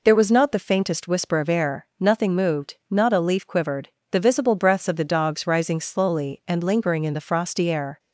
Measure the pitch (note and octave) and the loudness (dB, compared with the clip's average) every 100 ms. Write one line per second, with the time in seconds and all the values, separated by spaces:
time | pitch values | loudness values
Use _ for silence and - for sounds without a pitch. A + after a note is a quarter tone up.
0 | A3 A3 G#3 A#3 C#4+ G3+ - F#3+ F#3+ E3 | 4 4 4 4 2 -2 -2 -2 0 -6
1 | - F3+ - D#3 D3+ E3+ D3+ C3 _ _ | -4 -4 0 -2 0 0 -2 -4 _ _
2 | F#3+ A3 G3+ F3+ F#3 D3+ C#3+ - _ G3 | 0 2 0 0 0 -2 -6 -18 _ 0
3 | A#3 G3 E3+ F#3+ - F3+ D#3 C#3 C#3+ _ | 2 2 0 -2 -2 -4 -2 -6 -8 _
4 | _ F#3+ G#3+ B3+ B3 G3 F#3+ F#3+ - E3 | _ 2 2 2 0 2 2 2 -2 -4
5 | D3 E3 D#3 D#3 - E3 E3 D#3+ - - | -2 0 -2 -4 -2 -2 0 -4 -4 -2
6 | F#3+ D#3+ C#3 C#3+ - E3+ F3 A3 F3+ D#3+ | 0 0 -4 -8 -6 -4 0 0 0 -2
7 | D#3 D3+ - E3+ F3 - E3+ D#3+ C#3 C#3 | -2 -4 -4 -4 -2 -2 -2 -2 -6 -12
8 | _ | _